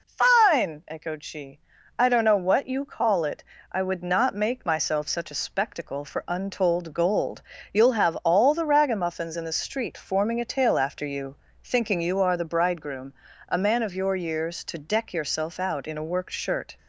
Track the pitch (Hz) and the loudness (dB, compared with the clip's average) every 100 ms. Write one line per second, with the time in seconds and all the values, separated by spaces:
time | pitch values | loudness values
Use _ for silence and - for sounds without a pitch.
0 | _ - 494 480 427 285 185 151 - 156 | _ 0 4 6 6 4 2 -4 -10 -8
1 | 165 156 - 151 139 143 _ _ _ - | -6 -8 -8 -10 -12 -16 _ _ _ 0
2 | 247 240 220 208 180 226 - 262 277 - | 2 4 4 4 4 2 2 -6 -6 0
3 | 233 190 151 - _ - - 190 185 185 | 2 2 0 -4 _ -20 -8 -4 -2 -2
4 | 175 185 247 202 214 254 - 160 - 151 | 0 2 0 0 -2 -2 -2 -2 0 -2
5 | 151 170 165 143 - - 226 - - 143 | -2 -6 -6 -8 -6 -4 -4 -6 -8 -8
6 | 143 - - 185 196 - 180 170 165 147 | -6 -8 -4 -4 -4 0 2 2 -2 0
7 | 175 208 139 107 - - - 202 240 226 | 2 2 -2 -6 -18 -20 -4 4 4 4
8 | 175 170 165 180 254 302 311 294 294 208 | 2 2 2 4 4 2 2 4 4 0
9 | 175 - 165 160 165 156 - 269 214 - | -2 -4 -6 -6 -4 -6 -6 -6 -6 -8
10 | - 196 214 233 233 - 254 156 135 - | -2 0 0 -2 -4 2 2 4 0 -2
11 | 147 139 135 139 _ - - 247 226 180 | -6 -4 -6 -10 _ -20 -2 -2 0 -2
12 | 170 190 185 180 165 165 180 170 147 135 | 0 2 2 0 0 2 2 0 -6 -8
13 | 135 - - - - 180 202 240 220 180 | -10 -16 -20 -20 -4 0 2 0 -2 -2
14 | 190 190 165 156 160 175 - 156 151 214 | -2 0 -2 -2 -4 -6 -10 -10 -2 -4
15 | 220 170 147 - 160 - 185 151 135 156 | -2 -6 -4 -4 -4 -4 -4 -4 -6 -6
16 | 156 180 185 - - 156 - - | -4 -4 -4 -6 -4 -4 -4 -16